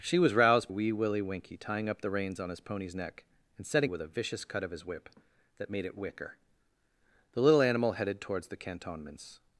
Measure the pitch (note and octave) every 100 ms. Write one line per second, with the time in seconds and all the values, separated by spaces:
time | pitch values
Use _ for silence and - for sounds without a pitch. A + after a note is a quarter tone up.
0 | - F3+ D#3+ G#2 A#2 A#2+ - F#2+ A2 G#2+
1 | A2 G#2 F#2+ F#2+ - F2 - G#2+ G#2+ G#2
2 | G#2 G2 G2 F#2 F2+ F2 - G2+ F#2 F#2
3 | E2+ - _ _ _ - G2 D3+ C#3+ E2+
4 | D#2+ A#2+ A2 A2 - G#2 F#2 E2 F2+ E2
5 | - - _ _ _ _ G2+ G2+ F#2 G2
6 | F#2+ - - - _ _ _ _ _ _
7 | _ _ _ A#2+ C#3 D3+ B2+ A#2+ A#2 G#2
8 | G2 G2 - F#2+ - F#2+ - F2+ F#2 D#2+
9 | D2 D2+ - - _